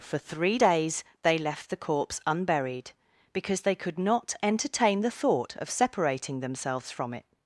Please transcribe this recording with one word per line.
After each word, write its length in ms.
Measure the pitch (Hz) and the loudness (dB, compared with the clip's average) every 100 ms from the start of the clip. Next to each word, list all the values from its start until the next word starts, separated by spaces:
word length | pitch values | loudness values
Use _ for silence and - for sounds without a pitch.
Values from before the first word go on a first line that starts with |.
For 160 | - | -4
three 420 | 151 - 156 180 | -6 -6 0 0
days 480 | 233 214 165 160 - - _ | 4 4 4 0 -4 -10 _
they 140 | 165 165 | 2 2
left 320 | 151 151 - | -2 -6 -8
the 80 | 185 | -8
corpse 440 | - 147 - - | -2 -2 -2 -4
unburied, 680 | - 160 180 151 131 127 - _ _ _ _ | -2 -2 2 0 0 -6 -12 _ _ _ _
because 300 | 185 - 190 | -6 -2 0
they 120 | 202 | 0
could 240 | 185 175 170 | 0 -4 -2
not 360 | 190 233 - - | 2 2 0 -2
entertain 600 | 208 220 285 - 226 202 | 0 0 -2 2 2 4
the 100 | 233 | 0
thought 460 | - 285 147 117 - | 2 2 2 0 -8
of 120 | - | -8
separating 720 | - 254 - 156 131 - 135 | 0 0 2 0 0 -6 -6
themselves 500 | 131 131 139 131 - | -6 -4 -4 -4 -6
from 220 | - 127 | -6 -6
it. 140 | 120 _ _ | -6 _ _